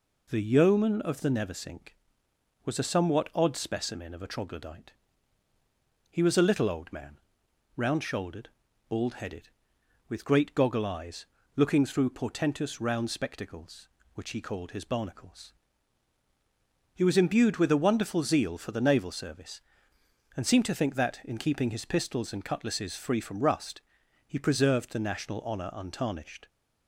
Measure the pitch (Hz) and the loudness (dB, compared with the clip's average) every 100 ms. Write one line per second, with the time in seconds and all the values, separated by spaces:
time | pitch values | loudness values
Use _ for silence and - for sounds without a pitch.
0 | _ _ _ 113 107 131 180 208 220 208 | _ _ _ -4 4 6 8 6 2 0
1 | 180 139 151 120 101 87 - 82 - _ | -2 -2 0 0 -2 -6 -10 -14 -18 _
2 | _ _ _ _ _ _ - - 131 175 | _ _ _ _ _ _ -6 -4 0 2
3 | 175 151 - - 165 135 - 98 - 90 | 4 2 0 0 0 0 -8 -6 -6 -8
4 | 85 85 95 - 95 82 80 85 - _ | -10 -12 -10 -8 -8 -10 -12 -16 -20 _
5 | _ _ _ _ _ _ _ _ _ _ | _ _ _ _ _ _ _ _ _ _
6 | _ - 170 180 180 196 110 85 80 80 | _ 2 4 6 4 4 0 -2 -8 -12
7 | 71 73 _ _ _ _ _ - 120 156 | -12 -20 _ _ _ _ _ -4 -2 0
8 | - 110 90 92 - _ _ _ _ 113 | -2 -4 -6 -10 -16 _ _ _ _ -2
9 | 120 120 95 85 - _ _ _ _ _ | -2 -4 -10 -10 -18 _ _ _ _ _
10 | _ 113 - 143 147 - 131 113 104 85 | _ -10 2 2 4 2 2 2 -2 -6
11 | 85 - - _ _ - 143 156 135 - | -10 -14 -18 _ _ 0 4 4 2 2
12 | 131 - 117 - 151 139 147 - 117 117 | 0 0 -8 -2 -2 -2 -8 -4 -2 -2
13 | 117 - 123 - 98 82 82 - - _ | -2 -4 -8 -8 -12 -12 -16 -20 -20 _
14 | _ - - 113 - 98 87 104 - 120 | _ -14 -10 -10 -8 -8 -8 -10 -4 -4
15 | 101 - 92 - - _ _ _ _ _ | -4 -10 -20 -20 -20 _ _ _ _ _
16 | _ _ _ _ _ _ _ _ _ - | _ _ _ _ _ _ _ _ _ 2
17 | 180 180 180 214 233 175 160 147 180 220 | 4 6 6 6 4 4 4 6 4 2
18 | 214 175 135 156 95 85 - 110 131 139 | 0 -2 2 2 2 -4 -6 2 4 4
19 | 90 - 85 82 - - _ _ _ _ | 2 -10 -12 -12 -16 -18 _ _ _ _
20 | _ _ _ - 120 247 214 - 139 135 | _ _ _ -6 2 4 2 0 0 2
21 | 123 - - 113 156 143 123 110 - 175 | -2 -2 -10 -4 -2 0 0 -2 -2 -2
22 | - 131 107 101 - 151 113 - 95 - | 0 -4 -4 -8 -6 -6 -4 -6 -6 -8
23 | - 120 - 101 147 110 - - _ _ | -2 -2 -2 0 0 0 -6 -16 _ _
24 | _ _ _ 143 156 127 139 123 - 117 | _ _ _ -2 0 4 4 4 0 -4
25 | 104 98 - 104 117 104 90 104 92 - | -2 -4 -6 -6 -4 -6 -6 -8 -10 -4
26 | 120 85 - - - _ _ _ | -4 -4 -10 -20 -20 _ _ _